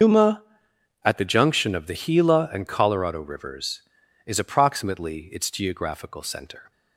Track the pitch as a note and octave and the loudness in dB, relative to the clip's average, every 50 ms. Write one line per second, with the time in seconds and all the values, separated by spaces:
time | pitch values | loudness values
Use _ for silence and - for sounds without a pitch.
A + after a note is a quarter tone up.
0 | A3 A3 G#3+ A3 G#3+ G#3+ G#3+ G#3+ _ _ _ _ _ _ _ _ _ _ _ _ | 8 8 8 8 6 6 4 0 _ _ _ _ _ _ _ _ _ _ _ _
1 | _ G#2+ G#2 - G2+ F#2 - A2+ C3+ D#3 D3 - - A2+ F#2+ E2+ D#2 E2+ F2 - | _ 0 0 2 -2 2 4 4 4 4 2 0 -2 -2 -4 -4 -6 -8 -10 -8
2 | - - D#3+ E3+ E3+ E3 D#3+ D#3+ D#3+ D#3 - G2 F#2+ - - - G#2+ G#2 G#2 F#2+ | -4 0 2 2 4 4 4 2 2 -2 -6 -8 -8 -6 0 0 2 2 2 0
3 | F#2 F2 E2 D#2+ D2+ C#2+ D2 - - C#2 C2+ C2+ - - - - _ _ _ _ | -2 -4 -6 -8 -10 -12 -12 -12 -12 -14 -12 -10 -10 -10 -12 -12 _ _ _ _
4 | _ _ _ _ _ - G#2+ - G2 - - C#3+ C#3 C#3+ - - - G2 F#2+ F2+ | _ _ _ _ _ -6 -4 -4 -4 0 2 2 2 4 2 -4 -6 -6 -6 -6
5 | E2+ D#2+ D#2+ D#2+ D#2+ F2 - F2 - - - - G2+ F#2 F2 - F2 D#2+ D2+ - | -6 -8 -8 -10 -12 -14 -10 -8 -8 -8 -6 -4 -4 -4 -4 -4 -6 -6 -6 -8
6 | - - - D2 - - - - C#2 - - - - _ _ _ _ _ _ | -12 -14 -14 -12 -12 -10 -10 -12 -14 -16 -20 -20 -20 _ _ _ _ _ _